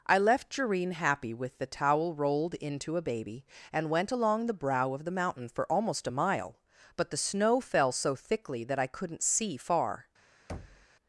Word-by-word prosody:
I 185 - +8
left 225 +7 +4
Jerrine 190 -9 0
happy 140 -8 0
with 125 +2 -8
the 135 - -4
towel 150 +5 +2
rolled 145 +3 0
into 150 +3 -5
a - - 0
baby, 115 -3 -6 0.3
and 155 0 -1
went 170 +7 +1
along 225 -2 +2
the 235 - 0
brow 135 - 0
of 140 +4 -8
the 175 - -4
mountain 180 -10 -2
for - - -4
almost - - 0
a - - -2
mile, - - -1 0.4
but - - -1
the 150 - -5
snow 210 - +3
fell 135 - +3
so 140 +2 +1
thickly 135 - -4
that 135 +3 -3
I 130 - +2
couldn't 160 +4 -9
see 220 - +3
far. - - -1
155 Hz, 185 wpm, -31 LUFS, 135-190 Hz, 0.4 s, I